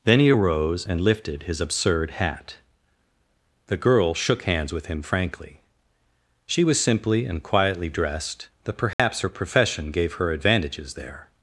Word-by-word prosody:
Then 115 +4 +7
he 140 -1 +7
arose 90 - +2
and 90 -5 -3
lifted 95 -8 0
his 85 -2 -5
absurd 80 -1 0
hat. - - -5 1.1
The - - -1
girl 120 -10 +3
shook 80 - 0
hands 80 -5 -1
with - - -6
him 75 -1 -6
frankly. 90 +4 -5 0.9
She 170 - +2
was 155 -4 +4
simply 110 -1 +2
and 80 -7 -6
quietly 95 -4 +1
dressed, 75 -1 -4 0.2
though - - -4
perhaps - - 0
her - - -2
profession 75 -2 0
gave 85 +1 -1
her 90 -3 -2
advantages 75 -3 0
there. - - -14
90 Hz, 150 wpm, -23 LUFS, 80-110 Hz, 1.1 s, Then